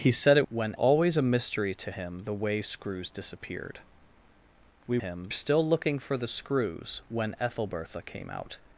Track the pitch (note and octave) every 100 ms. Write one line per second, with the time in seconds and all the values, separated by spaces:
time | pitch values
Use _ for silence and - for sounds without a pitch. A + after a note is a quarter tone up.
0 | C3+ A2+ C#3+ C#3+ - A2+ G#2+ - B2 D3+
1 | F3 D#3 B2+ A#2+ - - G2+ F#2 - F#2
2 | F2 F2 G#2+ G#2 G#2 G#2 G2+ - G2+ F#2
3 | F2+ - - - - F#2 - - - -
4 | - - - - - _ - _ - B2
5 | F#2+ F2 F#2 - - D3+ D#3+ D#3+ D#3 C#3+
6 | - C3 A#2+ - - C#3 G#2 E2 - -
7 | - A2+ A2 - A#2+ - G#2 E2+ E2 E2+
8 | - - - - - - -